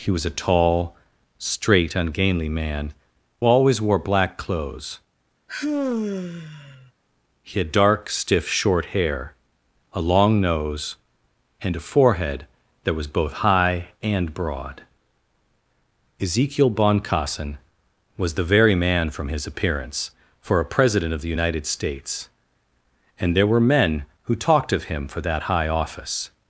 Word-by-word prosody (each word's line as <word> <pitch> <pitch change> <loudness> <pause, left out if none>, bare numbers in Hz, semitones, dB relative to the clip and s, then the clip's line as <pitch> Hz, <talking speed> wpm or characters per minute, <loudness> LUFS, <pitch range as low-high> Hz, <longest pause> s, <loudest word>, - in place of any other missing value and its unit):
He - - -5
was 85 -5 0
a - - -4
tall, 85 -2 +2 0.4
straight, 90 -7 +2
ungainly 85 -1 0
man, 75 -1 -5 0.5
always 125 -1 +5
wore 105 -2 +3
black 95 +2 0
clothes. - - -6 2.4
He - - -5
had 80 - -3
dark, 105 +1 +4
stiff, - - 0
short - - +2
hair, - - -3 0.6
a - - -4
long 100 +5 +4
nose, 75 -3 -2 0.7
and 90 -3 -3
a 85 - -9
forehead 90 - +2 0.4
that 85 - 0
was 75 -2 -5
both 75 +6 -3
high 90 -3 +3
and 95 -7 -2
broad. 75 -7 -7 1.4
Ezekiel 130 - +2
Boncassen 105 -8 0 0.6
was 85 -3 -2
the 90 0 -3
very 110 0 +7
man, 90 -3 +1
from 70 - -7
his 75 0 -5
appearance, - - -3 0.3
for - - +1
a - - -1
President 105 -11 +2
of 80 - -5
the 85 -1 -4
United 85 -1 -1
States; 70 -1 -4 0.9
and 85 -1 0
there 100 +2 +5
were 115 +2 +4
men 115 - +3 0.2
who 120 - -2
talked 150 +4 +3
of - - 0
him 70 -2 -6
for 70 - -9
that - - -3
high 85 -4 +1
office. 80 0 -3
90 Hz, 130 wpm, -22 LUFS, 80-105 Hz, 2.4 s, very